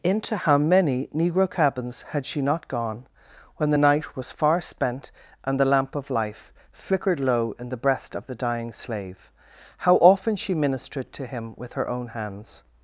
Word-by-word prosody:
Into 210 +5 +1
how 150 -7 +4
many 150 -4 +3
negro 175 +4 +2
cabins 130 -8 0
had 145 -3 -3
she 145 0 -1
not 145 +4 -1
gone, 115 -1 -4 0.5
when 150 - +1
the 150 - +4
night 145 +1 +3
was 130 -1 -3
far 160 +4 +2
spent 125 -4 -2 0.3
and 135 0 -1
the 135 - +5
lamp 135 0 +2
of 140 -1 -6
life 110 -4 -4 0.2
flickered 190 -4 -1
low 120 -4 +1
in 125 - -8
the 130 - -5
breast 135 +2 -1
of - - -8
the 130 - -8
dying 120 -1 -3
slave! 100 -6 -6 0.5
How 180 0 +5
often 195 +4 +6
she 190 0 -1
ministered 135 -3 -2
to 135 - -6
him 115 -3 -8
with 125 0 -11
her - - -2
own 125 0 -5
hands! 105 -2 -8
135 Hz, 180 wpm, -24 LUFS, 120-155 Hz, 0.5 s, often